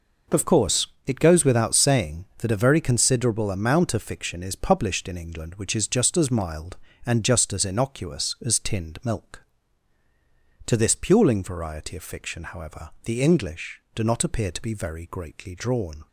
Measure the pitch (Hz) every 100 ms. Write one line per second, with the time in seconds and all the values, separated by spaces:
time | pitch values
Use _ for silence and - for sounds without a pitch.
0 | _ _ _ 170 - 165 92 - - _
1 | - 131 156 175 139 117 113 - 143 135
2 | 78 80 - - 113 104 123 156 - 120
3 | - 127 123 107 104 95 110 151 175 107
4 | - 90 - 87 95 - - 185 101 -
5 | - 90 82 82 80 95 98 113 101 127
6 | 123 180 147 120 87 78 87 - - _
7 | - 117 113 117 - 95 98 98 135 -
8 | 87 69 - - 123 - - 98 80 85
9 | 120 101 _ - _ _ _ _ _ _
10 | _ _ _ _ _ _ - 117 107 -
11 | - 208 185 104 92 87 82 78 - 78
12 | - 78 - - 80 92 78 - 80 -
13 | - 117 143 175 90 87 - - _ -
14 | 110 117 170 - 98 - 113 107 85 80
15 | 85 95 80 - - 87 120 123 87 76
16 | 78